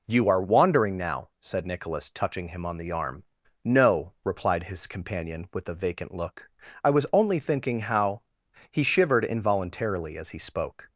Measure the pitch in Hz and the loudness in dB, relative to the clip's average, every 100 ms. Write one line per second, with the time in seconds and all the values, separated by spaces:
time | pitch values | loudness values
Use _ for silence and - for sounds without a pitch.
0 | - 120 101 95 95 113 185 147 107 92 | 2 2 4 2 4 4 6 4 0 -2
1 | 87 67 - _ - 95 87 87 - 76 | -4 -6 -10 _ -6 -6 -4 -6 -6 -6
2 | - - 95 - 87 87 87 85 85 82 | -8 -4 -4 -4 -8 -8 -8 -8 -6 -6
3 | 71 65 _ _ _ _ 113 131 123 85 | -6 -8 _ _ _ _ 2 6 6 4
4 | 82 _ 98 92 98 87 90 92 - 95 | -4 _ -6 -2 0 0 -2 -10 -10 -10
5 | 85 92 82 80 87 92 90 82 92 85 | -6 -6 -6 -10 -8 -8 -8 -4 -4 -4
6 | - 90 85 - - _ - - 143 147 | -10 -6 -8 -8 -20 _ -20 -2 2 2
7 | 135 190 214 175 - 143 135 117 107 110 | 4 2 4 0 0 -2 0 -4 0 2
8 | 101 104 _ _ _ _ _ - 139 - | 2 -2 _ _ _ _ _ 0 2 4
9 | 175 123 110 113 104 101 92 - 113 92 | 4 4 2 0 2 0 0 -4 -4 -2
10 | 80 78 78 80 - 92 73 - - | -6 -10 -12 -10 -8 -4 -6 -8 -20